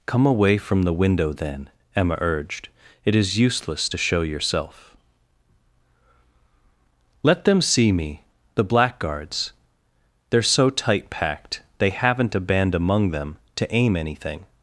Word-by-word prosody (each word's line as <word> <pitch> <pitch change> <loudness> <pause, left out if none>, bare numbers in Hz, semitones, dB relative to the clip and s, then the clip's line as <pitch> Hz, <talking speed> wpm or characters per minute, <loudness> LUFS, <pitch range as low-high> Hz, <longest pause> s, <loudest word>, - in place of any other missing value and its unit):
'Come 130 +2 +2
away 105 -7 +4
from 100 -2 -1
the 85 -1 +1
window, 90 -3 +1
then,' 70 -2 -9 0.3
Emma 85 -5 +1
urged. 80 -4 -4 0.4
'It 105 - +2
is 105 -2 +2
useless 120 -10 +1
to - - -4
show 85 -2 +1
yourself.' 75 -2 -4 2.3
'Let 165 +4 +3
them 195 -3 +5
see 120 -7 +4
me, 80 -5 -4 0.3
the - - +3
blackguards! 120 -10 -1 0.8
They're 115 - +4
so 130 +4 +5
tight 115 -7 -1
packed - - -5 0.2
they 100 - +3
haven't 125 +2 0
a - - +1
band 95 0 0
among 95 +3 +1
them 75 -1 -7 0.2
to - - -3
aim 115 -4 +3
anything. 80 -3 -8
95 Hz, 135 wpm, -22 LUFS, 80-120 Hz, 2.3 s, them